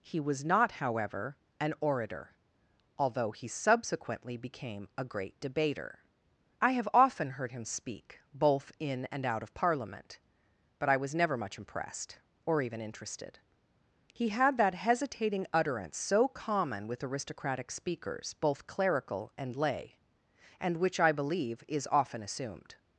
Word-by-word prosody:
He 170 - -4
was 145 -2 -1
not, 195 +7 +5
however, 120 +2 -3 0.2
an 150 +1 0
orator, 135 -8 -2 0.6
although 125 -5 +1
he 120 - -11
subsequently 125 - +1
became 115 -4 -10
a 135 - -3
great 100 -6 -7
debater. 145 +1 -2 0.6
I 245 - +6
have 240 -4 0
often 245 - +7
heard 130 -2 -6
him 120 -3 -9
speak, - - -7
both 140 0 +3
in 135 -4 -3
and 135 0 -5
out 115 -3 0
of 110 - -13
Parliament; 130 - -1 0.6
but 145 - +1
I 135 - +8
was 140 +3 -4
never 170 -5 +3
much 120 - -7
impressed, - - -8 0.3
or 160 -2 +3
even 115 -3 -5
interested. 110 -1 -10 0.7
He 235 -1 0
had 260 +5 +5
that 195 -5 +5
hesitating 220 -1 +1
utterance 160 -2 +1
so 215 +6 +5
common 190 - -2
with 120 +2 -6
aristocratic 140 -1 -4
speakers, 170 -3 -5
both 150 -2 -1
clerical 140 - 0
and 130 -3 -6
lay, 150 0 -2 0.6
and 175 -2 0
which 185 +1 +1
I 165 -1 +8
believe 145 -5 -2
is 145 -2 -2
often 125 -6 +3
assumed. 100 - -8
145 Hz, 145 wpm, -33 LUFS, 125-180 Hz, 0.7 s, I